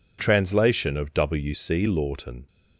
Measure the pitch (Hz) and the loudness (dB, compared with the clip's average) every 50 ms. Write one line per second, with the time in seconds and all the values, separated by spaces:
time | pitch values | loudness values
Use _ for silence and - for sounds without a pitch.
0 | _ _ _ - - 113 107 101 95 90 101 104 110 120 117 - - 73 69 73 | _ _ _ -4 2 4 4 4 4 2 2 4 4 4 2 2 -2 -2 -2 -2
1 | 73 71 _ 80 76 73 80 73 71 71 73 - - - 82 87 101 107 95 78 | -4 -2 _ 0 0 0 0 -2 -2 -4 -4 -6 -4 -2 0 0 0 0 0 -2
2 | 73 71 69 - - - 60 62 65 _ _ _ _ _ _ | -2 -4 -6 -8 -10 -12 -14 -14 -16 _ _ _ _ _ _